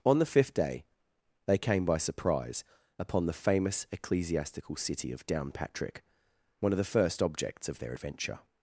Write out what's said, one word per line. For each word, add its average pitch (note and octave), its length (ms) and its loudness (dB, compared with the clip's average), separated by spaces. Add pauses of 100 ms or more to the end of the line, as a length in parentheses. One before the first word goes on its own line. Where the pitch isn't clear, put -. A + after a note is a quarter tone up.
On C3+ 140 8
the D#3+ 80 4
fifth C#3 300 4
day, C2+ 300 0 (600)
they G2 140 4
came F#2+ 260 2
by E2+ 120 4
surprise C#2 640 -2 (340)
upon F2+ 300 0
the E2 120 -4
famous F#2+ 520 2
ecclesiastical E2+ 840 -4
city C#2+ 360 -6
of C2 160 -10
Downpatrick, - 720 -6 (640)
one G2+ 120 2
of F#2+ 80 2
the G2+ 40 0
first G2 380 2
objects - 480 -2
of C#2+ 80 -8
their A#1+ 160 -8
adventure. - 480 -8 (240)